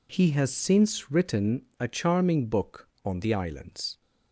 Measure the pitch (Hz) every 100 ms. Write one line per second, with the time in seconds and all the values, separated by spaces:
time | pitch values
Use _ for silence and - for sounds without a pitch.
0 | _ - 180 143 135 - - 190 208 -
1 | - 151 185 104 101 127 _ _ 123 -
2 | 170 180 180 160 113 110 - - - _
3 | 101 90 104 104 87 71 - - - -
4 | _ _ _